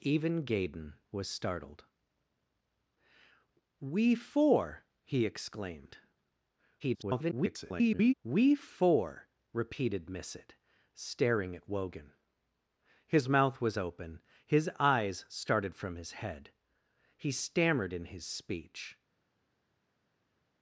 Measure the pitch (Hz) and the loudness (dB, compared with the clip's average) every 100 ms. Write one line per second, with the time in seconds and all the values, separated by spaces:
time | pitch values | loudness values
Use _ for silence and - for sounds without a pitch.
0 | 143 151 160 170 131 107 90 80 78 - | 2 0 0 -2 0 0 0 -6 -12 -16
1 | _ 101 98 - 104 87 73 73 _ _ | _ -8 -6 -6 -4 -4 -8 -18 _ _
2 | _ _ _ _ _ _ _ _ _ _ | _ _ _ _ _ _ _ _ _ _
3 | _ _ _ _ _ _ _ _ 135 175 | _ _ _ _ _ _ _ _ -4 2
4 | 240 233 - 285 302 160 85 - _ _ | 2 2 0 4 6 6 4 -8 _ _
5 | _ 135 107 - - 113 95 78 69 - | _ 0 0 -2 -12 -8 -8 -10 -16 -20
6 | _ _ _ _ _ _ _ _ 135 113 | _ _ _ _ _ _ _ _ -4 -2
7 | 101 123 160 120 - - - 185 233 - | -2 -2 -2 -2 -4 -4 -10 0 0 4
8 | 233 262 113 156 269 285 - - 180 147 | 2 2 0 4 4 4 -2 2 4 4
9 | 82 67 - _ _ 117 113 - 123 98 | 2 -8 -20 _ _ -6 -6 -2 -2 -2
10 | 82 90 - - - - _ _ _ - | -6 -10 -10 -16 -18 -20 _ _ _ -18
11 | - - 120 113 92 87 - 101 92 85 | -16 0 2 2 -2 -8 -6 -4 -4 -8
12 | 73 _ _ _ _ _ _ _ _ _ | -18 _ _ _ _ _ _ _ _ _
13 | _ 160 127 139 139 123 117 107 90 - | _ 0 4 4 4 2 -2 0 -4 -6
14 | 85 80 _ _ _ 151 160 - 143 127 | -12 -14 _ _ _ 2 2 0 2 4
15 | 104 90 - - - 113 98 - 98 85 | 0 -6 -12 -10 0 0 0 -6 -8 -8
16 | 85 - 107 76 - _ _ _ _ _ | -12 -10 -10 -10 -16 _ _ _ _ _
17 | _ _ 151 127 - - 165 147 92 87 | _ _ -6 -6 -4 0 2 2 -2 -6
18 | 85 92 - - - 87 78 - - - | -8 -12 -12 -12 -8 -8 -8 -16 -16 -18
19 | _ _ _ _ _ _ _ _ _ _ | _ _ _ _ _ _ _ _ _ _
20 | _ _ _ _ _ _ | _ _ _ _ _ _